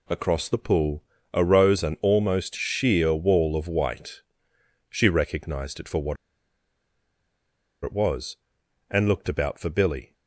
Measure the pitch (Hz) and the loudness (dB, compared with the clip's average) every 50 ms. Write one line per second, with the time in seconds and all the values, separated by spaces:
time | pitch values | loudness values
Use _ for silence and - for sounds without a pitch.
0 | _ _ 87 - - 92 85 80 - - - 117 _ - 101 82 76 76 73 73 | _ _ -6 -4 0 0 0 0 0 -4 -6 -6 _ 0 2 2 2 0 -4 -6
1 | _ _ _ _ _ _ - 90 87 87 95 95 95 98 101 95 82 76 78 - | _ _ _ _ _ _ -2 0 4 6 6 6 6 6 4 2 -2 -4 -4 0
2 | - 98 104 104 107 101 92 95 - - - - - - - - - 127 101 85 | 2 2 2 2 2 0 -2 -2 -4 -6 -10 -8 -6 -6 -4 -2 0 2 2 2
3 | 80 80 80 80 82 98 95 87 80 78 78 78 78 87 82 80 71 64 58 - | 2 2 0 2 2 4 4 4 2 2 -2 -2 -4 -2 -2 -2 -2 -2 -4 -8
4 | - - - - _ _ _ _ _ _ _ _ _ _ _ _ _ _ - - | -12 -18 -18 -18 _ _ _ _ _ _ _ _ _ _ _ _ _ _ -2 2
5 | 120 104 82 80 76 - - 78 - 82 76 69 69 69 - - - - - 80 | 2 4 4 2 0 0 -4 -8 -6 -8 -8 -8 -8 -10 -10 -12 -10 -6 -6 -4
6 | 71 73 71 - _ _ _ _ _ _ _ _ _ _ _ _ _ _ _ _ | -4 -4 -6 -8 _ _ _ _ _ _ _ _ _ _ _ _ _ _ _ _
7 | _ _ _ _ _ _ _ _ _ _ _ _ _ _ _ _ - 65 - 98 | _ _ _ _ _ _ _ _ _ _ _ _ _ _ _ _ -12 -8 -4 -2
8 | 104 92 69 64 - - - _ _ _ _ _ _ _ _ _ _ _ - 101 | -2 -2 -2 -4 -8 -12 -16 _ _ _ _ _ _ _ _ _ _ _ -2 0
9 | 104 101 101 - _ - 76 - 73 69 - - - 85 80 98 98 87 73 64 | 2 2 0 0 _ -4 -2 -2 -2 -2 -4 -6 -8 -4 0 0 0 0 0 -4
10 | - _ _ _ _ | -10 _ _ _ _